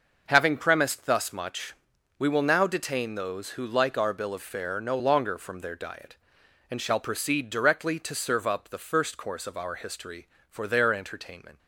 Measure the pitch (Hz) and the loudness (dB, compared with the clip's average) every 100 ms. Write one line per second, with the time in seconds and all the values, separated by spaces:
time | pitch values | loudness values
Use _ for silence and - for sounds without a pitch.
0 | _ _ - 143 156 143 - 160 139 - | _ _ 4 6 6 2 4 4 4 0
1 | - 117 - 98 90 - - - _ _ | 0 2 0 -6 -6 -6 -10 -12 _ _
2 | _ _ 143 147 143 165 190 175 - 131 | _ _ 2 2 4 4 4 0 -2 -4
3 | 117 107 92 95 98 - 120 123 131 123 | -4 -4 -4 -6 -8 -8 0 2 2 2
4 | 107 101 104 98 - 101 90 98 117 131 | 0 0 -4 -6 -8 -6 -4 -4 -2 0
5 | 127 147 113 87 - 92 87 87 85 - | 4 4 2 -6 -10 -10 -10 -8 -10 -12
6 | - - _ _ _ _ _ 123 - 110 | -16 -20 _ _ _ _ _ -6 0 0
7 | - 107 - 147 117 113 131 160 165 160 | 0 -4 0 0 0 4 4 4 -2 -4
8 | - 143 - 120 107 101 _ 95 - 160 | -6 -6 0 0 2 -2 _ -14 0 0
9 | 151 - 107 87 - 90 90 85 101 - | 0 -6 -8 -8 -8 -8 -8 -8 -10 -10
10 | 87 85 - _ _ - 107 120 117 101 | -12 -14 -16 _ _ -8 0 4 4 2
11 | 95 104 - 87 82 78 | -4 -12 -12 -16 -18 -20